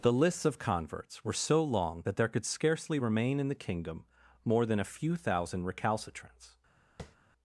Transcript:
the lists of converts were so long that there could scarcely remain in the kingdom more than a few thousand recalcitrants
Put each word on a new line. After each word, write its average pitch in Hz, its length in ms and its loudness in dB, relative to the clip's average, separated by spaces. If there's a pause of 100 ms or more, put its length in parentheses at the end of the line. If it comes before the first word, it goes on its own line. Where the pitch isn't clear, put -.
the 120 100 6
lists 151 340 2
of 147 120 2
converts - 640 -4
were 110 80 -2
so 156 320 2
long 87 420 0
that 98 100 -2
there 113 140 2
could - 160 -2
scarcely 156 560 -2
remain 120 400 2
in 139 100 -2
the 139 60 -4
kingdom 85 500 -6 (400)
more 113 220 4
than 110 120 2
a 98 60 0
few 165 320 -4
thousand 90 480 -2
recalcitrants - 920 -6 (880)